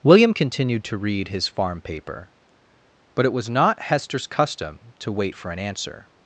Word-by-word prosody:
William 210 +10 +10
continued 125 - 0
to 110 - -4
read 100 -1 -2
his 95 -3 -1
farm 90 -4 -3
paper, 80 -4 -11 0.8
but 125 - +3
it 130 - +3
was 120 -3 -3
not 175 - +4
Hester's 140 -3 -1
custom 145 - -2 0.2
to 110 - -6
wait 100 -2 -2
for 90 - -10
an 85 - -7
answer. 100 0 -7
110 Hz, 175 wpm, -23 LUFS, 95-135 Hz, 0.8 s, William